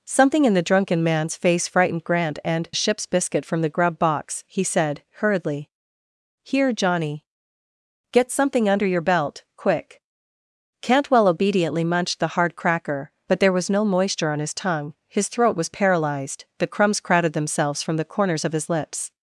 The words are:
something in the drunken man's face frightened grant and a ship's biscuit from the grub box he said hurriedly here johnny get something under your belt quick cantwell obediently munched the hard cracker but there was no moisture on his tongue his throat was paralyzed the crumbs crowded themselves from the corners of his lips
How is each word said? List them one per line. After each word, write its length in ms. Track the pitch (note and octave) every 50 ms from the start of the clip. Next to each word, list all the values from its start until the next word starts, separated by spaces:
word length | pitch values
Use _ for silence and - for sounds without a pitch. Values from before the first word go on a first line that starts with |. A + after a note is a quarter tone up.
| _
something 400 | - - - C4 C#4 E4 D#4 D4
in 80 | A#3+ G3
the 80 | F3+
drunken 420 | E3+ - F#3+ F#3+ G3 - F3+ E3 E3
man's 320 | E3 D#3+ D#3 D#3 D#3 -
face 320 | - - F3+ E3+ F3 -
frightened 360 | - - F#3 F3+ - F3 E3 _
grant 360 | - F3 F3 E3+ D#3 D3 - -
and 260 | E3+ E3 E3 E3 -
a 40 | -
ship's 320 | - - G#3+ G#3 - -
biscuit 380 | _ - F3+ - - - D3+ C#3
from 180 | - F3 E3
the 80 | D#3+ D3+
grub 280 | - - F3 F3 D#3+ _
box 460 | F3 D#3+ D3+ C3+ - - - - - _
he 160 | - G3 F#3
said 380 | - - F#3 D#3+ D3 C#3+ - _ _ _
hurriedly 520 | - - G#3 G3+ F3+ - D#3+ D3 C#3+ D3 _ _ _ _ _ _ _ _ _ _ _ _ _ _ _
here 300 | _ - - C4+ C4+ C4
johnny 540 | A#3 - G3+ F3+ F3 E3+ D#3+ D3+ D3 D3+ _ _ _ _ _ _ _ _ _ _ _ _ _ _ _ _ _ _
get 200 | - B3 B3 B3
something 380 | - - C#4 C#4 - B3 A3 G3
under 160 | G3 G3+ G#3
your 160 | F#3+ F3+ F3
belt 420 | D#3 F#3 F#3 E3+ D3 - _ - _ _ _ -
quick 420 | - G3+ E3+ C#3+ - _ - _ _ _ _ _ _ _ _ _ _ _ _ _ _ _ _ _
cantwell 480 | - - B3 C#4 C#4+ - C4+ A#3 G#3+ F#3+
obediently 560 | E3 - G3 G3+ G3+ F#3+ E3 D#3 D#3 E3 E3
munched 360 | E3+ F3 F3 F3+ - - _
the 160 | E3+ D#3 -
hard 200 | F#3 F3 E3+ -
cracker 560 | - - F3+ E3 E3+ _ - D3 C#3 C#3+ - _ _ _ -
but 120 | F#3 F3+
there 120 | G3 F#3+
was 160 | F#3 F#3 F3 -
no 160 | G3 G3+ G#3+
moisture 460 | G#3 F#3 F3+ F#3+ G3 - - E3+ D#3
on 100 | D3+ D3
his 140 | D3+ D3 -
tongue 400 | - - G3 E3+ D3+ D3 D3 - _ _
his 220 | _ _ G#3 G3 -
throat 260 | - - A#3+ A3+ G3
was 140 | F3 E3 -
paralyzed 800 | - - G#3 F#3+ F#3 E3 D3+ D3 C#3+ C#3 C3+ - - - - _ _ _
the 100 | F3 E3
crumbs 340 | - - G#3 G#3 G#3 -
crowded 320 | _ - F#3 F3 E3+ E3 D#3
themselves 480 | D#3+ D3+ D3+ - - D3+ D3 C#3+ -
from 160 | - - D#3+ D#3
the 100 | D#3 _
corners 380 | - - G3+ F#3+ D#3+ D3+ -
of 80 | E3 D#3+
his 160 | D#3 - -
lips 420 | E3+ D#3 C3+ _ - - - - _ _ _